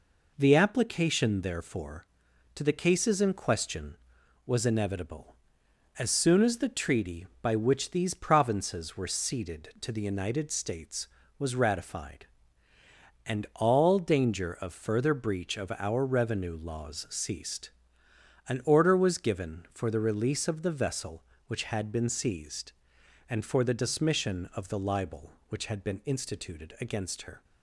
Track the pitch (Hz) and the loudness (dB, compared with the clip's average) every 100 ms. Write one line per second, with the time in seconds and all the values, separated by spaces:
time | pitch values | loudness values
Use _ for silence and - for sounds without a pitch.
0 | _ _ _ - 139 143 208 262 226 - | _ _ _ 2 8 8 6 2 -2 0
1 | 165 - 117 98 90 85 - 95 73 78 | 0 2 2 2 -2 -6 -6 -10 -8 -12
2 | _ _ _ _ _ - 147 147 175 180 | _ _ _ _ _ -2 -2 2 2 4
3 | - 190 196 190 - 110 - 80 73 - | 2 2 2 2 0 0 0 -8 -10 -14
4 | _ _ _ _ - 123 120 110 101 92 | _ _ _ _ -2 2 4 2 0 -4
5 | 82 82 - _ _ _ _ _ _ - | -8 -12 -18 _ _ _ _ _ _ -6
6 | 120 - 165 180 233 233 277 - - 123 | -2 2 6 6 6 2 -4 -2 0 0
7 | 90 85 90 _ 117 110 113 135 - 180 | 0 -8 -12 _ 0 2 2 2 0 -2
8 | 180 - - 156 123 101 - 87 80 - | -2 -4 4 4 6 0 -2 -8 -8 -8
9 | 90 - - 131 87 78 - - - 110 | -6 -4 -4 -4 -6 -10 -14 -12 -8 -4
10 | 101 98 98 131 151 - - 85 80 - | -2 -2 -2 -2 -4 -6 -6 -8 -8 -10
11 | - _ _ _ 139 123 117 98 - 87 | -10 _ _ _ -4 2 2 2 -4 -12
12 | 71 - - _ _ _ _ _ - - | -12 -16 -20 _ _ _ _ _ -20 -20
13 | - _ - 107 - - 113 131 165 196 | -20 _ -6 -4 -6 0 4 6 6 4
14 | 170 147 123 95 87 - 92 - - 113 | 4 4 4 2 -4 -6 -10 -8 -2 2
15 | 147 143 113 95 87 - 95 - 101 120 | 2 0 -2 -4 -4 -8 -6 -4 -2 0
16 | 135 127 113 104 87 82 82 78 76 78 | 2 2 2 -2 -4 -6 -8 -10 -10 -12
17 | - - - 101 - - - _ _ _ | -10 -8 -6 -6 -8 -12 -14 _ _ _
18 | _ _ - _ - 131 135 151 170 185 | _ _ -20 _ -6 -4 6 6 8 6
19 | 185 165 117 95 85 85 - - 120 110 | 4 2 -2 -2 -4 -10 -16 -4 -2 0
20 | 110 104 120 147 - 156 175 147 95 - | 0 0 0 0 -2 -2 -4 -2 -2 -2
21 | - 80 _ _ _ 110 - 110 107 117 | -10 -14 _ _ _ -8 -4 -4 -2 -2
22 | 120 - 127 87 76 - - _ _ _ | 0 0 -2 -4 -8 -12 -14 _ _ _
23 | _ _ _ 113 - 135 123 120 127 - | _ _ _ -6 0 2 2 0 -2 0
24 | 156 147 - 92 95 - 92 104 98 98 | 0 0 -2 -4 -6 -8 -6 -2 0 0
25 | 90 76 76 _ _ 107 - 104 101 98 | -2 -8 -16 _ _ -10 -6 -6 -4 -6
26 | - 135 - 104 - 78 80 - 120 107 | -4 -6 -6 -8 -10 -12 -16 -10 -6 -4
27 | 92 - - - _ _ | -4 -8 -12 -18 _ _